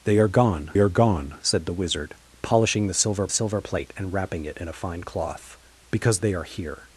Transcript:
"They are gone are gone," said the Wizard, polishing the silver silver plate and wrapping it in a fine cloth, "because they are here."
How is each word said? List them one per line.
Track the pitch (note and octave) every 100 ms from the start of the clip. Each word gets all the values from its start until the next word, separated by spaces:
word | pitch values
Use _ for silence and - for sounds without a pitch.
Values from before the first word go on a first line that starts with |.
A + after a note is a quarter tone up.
"They | - G#2
are | G#2+
gone | A#2 A#2+ E2 D#2 G2+
are | G2+
gone," | F2+ A2+ E2+ C#2+ -
said | - F#2+
the | D#2+
Wizard, | F2 F2+ E2 D2 - _ -
polishing | - A2+ A2 A2 G2+
the |
silver | F2+ A2 G2+ F#2+
silver | - A2 G2+
plate | - F2 D2 -
and | F#2+
wrapping | F#2+ F#2+ F2 D2+
it | -
in | G#2+
a |
fine | - F#2+ E2+
cloth, | - G2 D2+ - - - - _ _
"because | A2 A#2+ G#2+
they | G#2+
are | F2+
here." | D#2+ - D#2 C#2 -